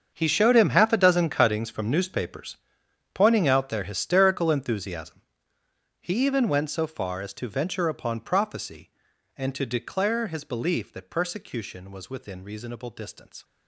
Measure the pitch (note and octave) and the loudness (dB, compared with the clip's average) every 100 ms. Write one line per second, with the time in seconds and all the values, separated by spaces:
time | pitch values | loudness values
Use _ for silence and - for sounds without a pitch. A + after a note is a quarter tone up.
0 | _ - D#3+ - A3 A#3+ F3+ C#3+ A3+ G#3 | _ -4 -2 2 6 6 6 4 4 6
1 | F#3 F3 E3 - A#2 G#2+ A2+ - G#2+ D3+ | 6 6 0 4 2 2 -2 -4 0 0
2 | F#3 - F2+ - - - _ _ _ _ | 0 -4 -4 -8 -16 -18 _ _ _ _
3 | _ - G#3+ A#3 D#3 C3+ C3+ A2 F2+ G2 | _ 4 4 6 4 2 2 -4 -4 -6
4 | - F3+ F#3+ F#3 E3 D3 B2+ G#2+ F#2+ E2 | 0 4 4 4 0 0 0 -4 -4 -8
5 | D#2+ _ _ _ _ _ _ _ _ _ | -10 _ _ _ _ _ _ _ _ _
6 | - G#3 C#4 C4+ A3+ C#3+ D3+ - D#3+ - | -4 0 2 2 2 2 0 -4 -4 -4
7 | F#2 F#2 G2+ - A#2 C3 F3+ - E3 D3+ | -4 -4 -8 -8 -6 -4 -4 -2 -4 -2
8 | A#2+ A2+ - F#3+ G#3 - - D#2 - _ | -4 -4 0 0 0 -8 -12 -14 -20 _
9 | _ _ _ - C3+ - B2 A#2+ - - | _ _ _ -6 -6 -2 -2 -2 -2 -2
10 | G3+ A#3 A3 D#3+ - A#2 D3+ D3 G2 - | 0 -2 -4 -6 -6 -4 0 -2 -4 -14
11 | - D#3+ F3 - - A#2 G#2 F#2 F#2+ G2 | -6 -4 -4 -6 -8 -8 -8 -12 -12 -14
12 | - B2+ - F#2 G2 G#2+ A#2 A#2 A#2+ - | -10 -10 -10 -12 -10 -10 -10 -10 -10 -10
13 | G#2 - - - _ _ | -12 -14 -20 -20 _ _